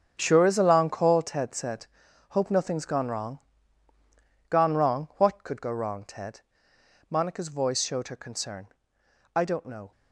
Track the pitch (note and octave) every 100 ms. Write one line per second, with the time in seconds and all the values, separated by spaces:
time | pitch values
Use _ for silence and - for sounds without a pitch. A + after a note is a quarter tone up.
0 | _ - - D#3+ F#3 G3+ F#3 E3 D#3+ -
1 | E3 E3+ D#3+ D3+ B2 - B2+ A2+ - _
2 | _ _ _ G3+ G3 F#3+ - E3 - C#3+
3 | B2+ A2+ A2 C#3 _ _ _ _ _ _
4 | _ _ _ _ _ E3 E3 D#3 C#3+ B2
5 | D#3 _ G3+ - - B2+ B2 A#2 A2 G2+
6 | G2 - G2+ - _ _ _ _ _ _
7 | _ D#3+ F3 F#3 E3 C#3+ C3 B2+ - C3+
8 | B2 C3 B2+ A2+ - G2 G2+ _ _ _
9 | _ _ _ E3+ F3 E3+ B2+ A2+ G2 _
10 | _